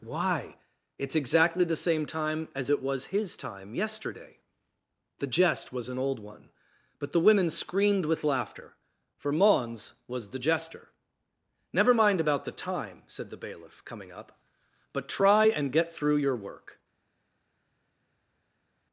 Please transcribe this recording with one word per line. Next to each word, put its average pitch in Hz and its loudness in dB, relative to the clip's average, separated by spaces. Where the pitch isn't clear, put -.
"Why, 139 -2
it's 135 -4
exactly 160 4
the 165 2
same 156 0
time 156 -4
as 135 -2
it 143 2
was 135 -2
his 196 -2
time 101 -10
yesterday." 127 -6
The 143 -2
jest 147 0
was 123 -6
an 127 -6
old 131 -2
one, 101 -14
but 139 -6
the 170 4
women 185 6
screamed 196 0
with 156 0
laughter; 131 -4
for 143 -2
Mons 147 2
was 120 -6
the 131 -8
jester. 139 -2
"Never 208 4
mind 208 4
about 147 0
the - -6
time," 113 -6
said 110 -8
the 107 -10
bailiff, 90 -14
coming 98 -12
up. - -16
"But 135 -6
try 202 4
and 151 2
get 165 0
through 147 2
your 139 0
work." 92 -12